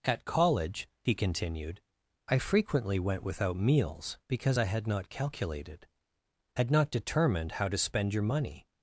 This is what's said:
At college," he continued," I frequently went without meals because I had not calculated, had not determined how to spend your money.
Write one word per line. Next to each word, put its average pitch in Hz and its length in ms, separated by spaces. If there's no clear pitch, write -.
At 120 220
college," 117 640
he 120 100
continued," 82 680
I 135 120
frequently 127 580
went 95 260
without 92 320
meals 113 640
because 131 320
I 120 80
had 107 220
not 101 220
calculated, 82 800
had 123 160
not 151 200
determined 107 640
how 101 140
to 95 100
spend 101 360
your 107 100
money. 110 420